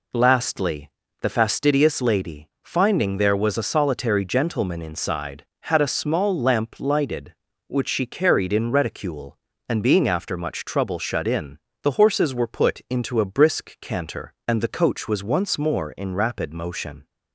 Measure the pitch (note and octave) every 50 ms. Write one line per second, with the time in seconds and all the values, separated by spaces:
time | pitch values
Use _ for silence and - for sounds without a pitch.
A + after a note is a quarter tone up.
0 | _ _ - A#2 A#2+ B2+ C3 B2 - - - - F#2+ F2 D#2 D2 C#2+ - _ _
1 | _ _ _ _ - G#2 - B2 A2+ G#2 - - - D3 C3+ C#3 D3 D#3 - -
2 | B2+ A#2+ G#2+ G2 F2+ F2+ D#2 D2 D2+ _ _ _ _ - - E3+ F#3+ G#3+ G#3 D3+
3 | G#2+ G2 G2 F#2+ G#2 G2+ G2+ G2+ G#2 G#2+ G2 A#2 G#2 - - D#3 D3 C#3+ B2+ -
4 | - A#2+ G#2+ G2+ G2 F#2 - B2 D3 E3+ - C3 G#2 F2+ E2+ E2+ E2 D#2 D#2+ -
5 | - - E2 D2 D2 C#2+ C#2 - _ _ _ _ - - D#3+ D3+ D3 C#3 - -
6 | - D3 D#3 F3 G3+ G#3 F#3+ D#3 A#2 C3 B2 A2+ A2 - - - B2 C#3 C#3+ D3+
7 | D3 A2 F2 D2 C#2+ - _ _ _ _ _ _ _ _ A#2+ C#3 C3 - - -
8 | C3 - - - F#3 F#3 D#3 A2+ F#2 F2+ G2+ G#2+ A2+ A#2 A#2+ C#3+ C#3 A#2 _ -
9 | - F2+ D#2 D2 C#2 C#2 - _ _ _ _ _ _ - A#2 A2 G2 B2 D3+ F#3
10 | D3+ G#2 F2+ E2+ - - F#2+ F2 F2 D#2+ - - - - - D3 B2+ G2+ F2+ D#2+
11 | - - - E2 E2 G#2+ B2+ G#2+ D#2 C#2 C#2+ - _ _ _ _ _ C#3+ C3 -
12 | G#3 G#3+ - - F3+ C#3 C3 A#2+ A#2+ - - - C3+ G2 - - _ _ C3 B2
13 | A#2 - B2 A#2 G#2 F#2+ - - D3 D#3+ - - - - - _ - - A2+ F#2
14 | E2 D#2+ - D2 - - _ _ _ - A#2 A2 G#2+ A2 - - F3 C#3 - -
15 | - - G#2+ F#2+ G2 G2 C3 F3 G3+ - - - D3 D#3 C3+ G2 D#2+ D2 B1+ -
16 | G2 F#2+ F#2 F#2 G#2+ A#2+ A#2 - F2 D2 D#2 E2 E2+ F2 F2 - - E2 C#2+ C#2
17 | - _ _ _ _ _